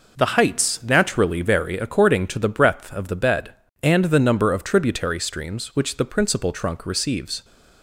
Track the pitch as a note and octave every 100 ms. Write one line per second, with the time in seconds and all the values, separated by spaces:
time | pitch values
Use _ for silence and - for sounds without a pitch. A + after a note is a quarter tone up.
0 | _ - C3+ - F3+ - - - A#2 C#3
1 | - - F2+ E2+ F#2 F#2 D#2+ F#2 A2+ -
2 | G#3 A#2 F#2 A#2 G#2+ G#2 C3+ - - -
3 | F#2+ F2+ B2+ G#2+ - - _ _ C#3+ F3
4 | F3+ D#3 B2 A2+ G#2 F#2+ - G3 C3+ -
5 | E2+ E2 - D2+ D2+ A2 - - C#3 -
6 | B2 - G#3 - F2+ - F#2 E2 - F2+
7 | - F2+ B1+ - _ _ _ _